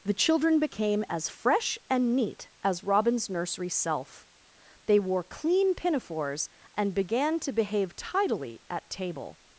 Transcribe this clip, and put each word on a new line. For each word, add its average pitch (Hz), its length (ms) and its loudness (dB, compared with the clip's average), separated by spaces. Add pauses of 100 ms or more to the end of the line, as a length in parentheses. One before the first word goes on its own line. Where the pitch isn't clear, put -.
The 202 100 0
children 320 460 4
became 214 500 0
as 165 200 -4
fresh - 480 0 (120)
and 254 260 2
neat 233 340 -2 (140)
as 185 200 0
Robin's 214 460 2
nursery 180 400 -4
self. - 560 -4 (640)
They 208 120 6
wore 185 240 0
clean 370 520 0
pinafores 156 760 -2 (260)
and 202 200 0
began 247 460 0
to 262 120 -6
behave 196 440 -2
tidily 165 720 -4
at - 200 -8
table. 156 500 -8 (180)